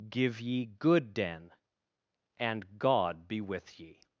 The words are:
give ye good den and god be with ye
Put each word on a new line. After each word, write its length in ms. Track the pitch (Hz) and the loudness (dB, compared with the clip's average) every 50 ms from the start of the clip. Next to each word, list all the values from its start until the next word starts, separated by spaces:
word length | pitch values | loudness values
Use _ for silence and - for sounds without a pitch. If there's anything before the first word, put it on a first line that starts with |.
| 107 110 | -16 -6
give 320 | 110 123 127 127 113 110 | 0 0 0 0 0 -4
ye 240 | 117 123 127 127 123 | -4 -2 -2 -2 -4
good 480 | 113 101 _ - 160 170 170 131 107 98 | -6 -8 _ 4 4 4 4 2 -2 -4
den 380 | 113 101 87 82 82 85 87 - _ _ _ _ _ _ _ _ _ _ _ _ _ _ _ _ | -4 -2 -2 -4 -10 -14 -20 -20 _ _ _ _ _ _ _ _ _ _ _ _ _ _ _ _
and 440 | - 123 117 110 110 95 95 104 104 | -4 -4 -2 -2 -4 -8 -12 -10 0
god 480 | - 131 135 110 92 85 85 80 82 | 2 4 4 4 2 0 -2 -6 -8
be 120 | 90 110 110 | -6 -6 -6
with 400 | 104 95 95 87 - - - - | -4 -4 -6 -6 -8 -12 -20 -20
ye 220 | 82 80 78 _ _ _ _ _ | -20 -20 -20 _ _ _ _ _